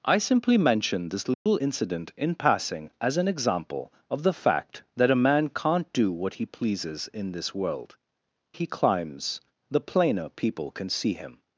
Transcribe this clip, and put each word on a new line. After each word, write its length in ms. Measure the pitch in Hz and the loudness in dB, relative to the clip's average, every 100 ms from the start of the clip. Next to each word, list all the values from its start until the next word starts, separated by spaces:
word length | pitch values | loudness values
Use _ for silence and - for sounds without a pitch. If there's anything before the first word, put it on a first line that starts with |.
I 140 | - 190 | 2 0
simply 400 | - 254 247 240 | 4 2 4 4
mention 520 | 147 110 - 95 85 | 6 4 0 -2 -2
this 180 | 98 - | -4 -2
little 320 | 127 214 208 | 0 2 2
incident 540 | - - 92 85 85 | 0 -2 -2 -2 -6
in 200 | - 156 | -4 -4
passing 540 | 170 143 101 - 82 78 _ | 2 2 2 -2 -8 -10 _
as 160 | 120 151 | -2 0
an 100 | 185 | -2
example 640 | 165 120 90 80 71 62 _ _ | 0 0 0 -2 -8 -8 _ _
of 140 | 139 | -2
the 80 | 175 | 0
fact 520 | 175 - 76 - - _ | 2 0 0 -4 -20 _
that 160 | - 123 | 2 4
a 40 | |
man 340 | 127 127 147 151 | 6 4 4 0
can't 420 | - 151 180 165 | -2 0 0 0
do 180 | - 104 | 0 0
what 260 | 85 92 | 0 -4
he 100 | - | -4
pleases 640 | 113 - 117 98 82 78 - | -10 -4 -2 -2 -4 -8 -10
in 200 | 110 98 | -8 -6
this 200 | 87 - | -6 -6
world, 440 | 98 90 71 58 - _ _ _ _ _ | -4 -4 -4 -10 -20 _ _ _ _ _
he 160 | - 165 | -8 -8
climbs 760 | - 131 92 82 69 - - _ _ _ | 0 2 2 -4 -8 -10 -10 _ _ _
the 100 | 143 | -4
plainer 480 | - 185 170 98 78 | 0 0 2 0 -6
people 420 | - 113 - 71 | -4 -4 -4 -8
can 200 | - 95 | -8 -8
see 240 | - 120 | -4 -4
him. 260 | 85 73 60 _ | -4 -10 -16 _